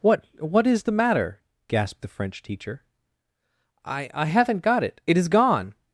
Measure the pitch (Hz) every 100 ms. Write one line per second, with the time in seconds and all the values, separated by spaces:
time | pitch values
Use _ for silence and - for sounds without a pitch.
0 | 208 214 _ - 156 196 240 226 - 214
1 | 240 175 90 95 _ _ _ 113 104 -
2 | - - - - - 101 - 120 _ _
3 | _ _ _ _ _ _ _ _ - 139
4 | 139 143 156 202 247 208 214 240 113 _
5 | - 170 175 202 254 143 95 - _